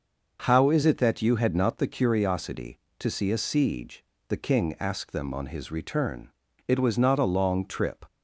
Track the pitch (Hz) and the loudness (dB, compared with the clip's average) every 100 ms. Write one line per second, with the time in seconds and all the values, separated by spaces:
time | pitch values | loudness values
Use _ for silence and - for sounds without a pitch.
0 | _ _ _ _ - 123 139 160 156 - | _ _ _ _ 4 4 6 4 2 4
1 | 117 - 110 113 113 85 98 - 135 - | 2 2 0 2 2 2 0 0 -6 0
2 | 123 110 98 90 - 69 60 - _ _ | 2 2 0 -2 -4 -8 -10 -14 _ _
3 | 113 - 98 110 - 147 131 64 60 - | -6 -2 -2 -2 -2 0 0 -2 -10 -18
4 | _ _ _ - - 131 85 - 98 101 | _ _ _ -6 0 0 0 -2 -6 -6
5 | - 82 69 69 69 76 69 80 - 151 | -6 -6 -4 -6 -6 -8 -6 -8 -4 -4
6 | 120 60 57 _ _ _ - 127 127 107 | -4 -6 -14 _ _ _ -2 0 2 2
7 | 127 135 113 92 95 92 95 - 87 - | 2 2 2 2 2 0 -4 -2 -4 -4
8 | - _ | -20 _